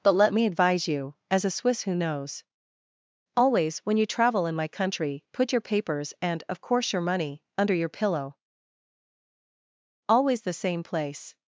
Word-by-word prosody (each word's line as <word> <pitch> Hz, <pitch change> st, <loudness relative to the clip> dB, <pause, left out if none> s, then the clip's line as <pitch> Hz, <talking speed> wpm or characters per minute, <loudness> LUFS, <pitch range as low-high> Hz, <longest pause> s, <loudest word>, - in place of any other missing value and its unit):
But 200 Hz, -2 st, +6 dB
let 205 Hz, +2 st, +6 dB
me 225 Hz, +2 st, +4 dB
advise 180 Hz, -3 st, +3 dB
you, 140 Hz, -3 st, -3 dB, 0.2 s
as 190 Hz, +1 st, +2 dB
a 195 Hz, -, +1 dB
Swiss 245 Hz, +5 st, 0 dB
who 190 Hz, -, -2 dB
knows: 155 Hz, -5 st, -3 dB, 0.9 s
always, 230 Hz, -11 st, +4 dB
when 215 Hz, +1 st, +1 dB
you 220 Hz, 0 st, +3 dB
travel 225 Hz, -6 st, +2 dB
in 165 Hz, -, -3 dB
my 160 Hz, -1 st, -2 dB
country, 160 Hz, -6 st, -3 dB
put 255 Hz, -1 st, 0 dB
your 245 Hz, -2 st, +2 dB
papers, 170 Hz, -10 st, -3 dB
and, 170 Hz, -3 st, -2 dB
of 185 Hz, -, -5 dB
course, 245 Hz, +4 st, +1 dB
your 180 Hz, -3 st, -1 dB
money, 165 Hz, -5 st, -2 dB
under 200 Hz, -1 st, +2 dB
your 165 Hz, -1 st, -1 dB
pillow. 155 Hz, -8 st, -2 dB, 1.7 s
Always 250 Hz, 0 st, +4 dB
the 180 Hz, -4 st, -3 dB
same 170 Hz, -1 st, -3 dB
place.' 150 Hz, -4 st, -6 dB
180 Hz, 165 wpm, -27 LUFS, 160-215 Hz, 1.7 s, But